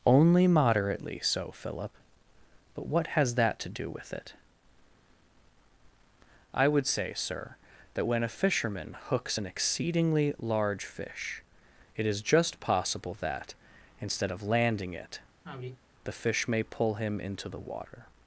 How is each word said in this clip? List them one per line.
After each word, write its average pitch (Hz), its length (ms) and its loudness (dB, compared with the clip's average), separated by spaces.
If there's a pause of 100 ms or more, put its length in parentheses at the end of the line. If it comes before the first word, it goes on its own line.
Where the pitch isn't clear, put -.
"Only 170 420 8
moderately 110 720 2
so, 85 320 -4
Philip; 85 380 -8 (840)
but - 120 -8
what 160 200 0
has 123 280 0
that 117 240 2
to - 100 -10
do 82 220 -8
with - 200 -12
it?" - 220 -10 (2250)
"I 135 120 4
would 147 200 2
say, - 260 -4
sir, - 440 -8 (360)
that 98 140 0
when 117 160 2
a 117 140 -6
fisherman 95 600 -2 (120)
hooks - 280 -2
an 101 100 -4
exceedingly 156 960 0
large 107 460 0
fish, - 580 -10 (520)
it 110 100 0
is 107 160 0
just 165 380 4
possible 92 640 0
that, - 340 -6 (440)
instead 101 300 -2
of 92 140 -6
landing 104 500 2
it, - 280 -12 (840)
the - 80 -4
fish - 340 -2
may 110 160 0
pull 110 320 0
him 104 240 -2
into 98 300 -6
the 90 100 -8
water." - 480 -10 (200)